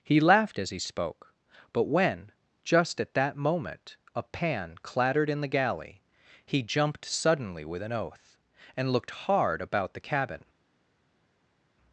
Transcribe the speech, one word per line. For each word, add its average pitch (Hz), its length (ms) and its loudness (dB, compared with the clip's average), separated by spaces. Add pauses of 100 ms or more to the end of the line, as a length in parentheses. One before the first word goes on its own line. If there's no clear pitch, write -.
He 151 160 4
laughed 190 380 4
as 98 140 -4
he 92 80 -8
spoke, - 520 -6 (420)
but 117 100 2
when, 110 480 0 (320)
just 170 360 2
at - 140 -4
that 135 240 0
moment, 143 600 -4 (180)
a 113 80 -4
pan 98 580 -6
clattered 135 480 0
in 147 120 -2
the 143 60 -4
galley, 117 540 -2 (420)
he 135 200 0
jumped 147 420 0
suddenly 110 580 0
with 85 200 -6
an 110 80 -8
oath, 104 480 -8 (360)
and 131 160 -2
looked 123 200 0
hard 110 500 0
about 95 320 -2
the - 80 -10
cabin. 135 420 -4 (1500)